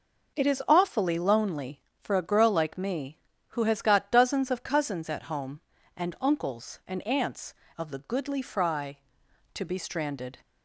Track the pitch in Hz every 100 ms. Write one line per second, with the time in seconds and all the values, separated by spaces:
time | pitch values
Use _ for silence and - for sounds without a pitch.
0 | _ _ _ - 277 277 - 320 392 -
1 | 180 170 180 214 214 151 131 151 _ _
2 | - 196 165 208 226 185 156 - 196 170
3 | 135 - _ _ _ - 220 220 220 202
4 | - 240 254 277 262 247 - 294 277 175
5 | 160 151 - 151 135 147 _ _ _ -
6 | 175 - 269 294 147 117 - - - 185
7 | - 277 180 - - - _ - 160 139
8 | - 247 262 277 247 - 175 156 143 147
9 | _ _ _ _ _ - 170 180 - 170
10 | 147 139 127 - _ _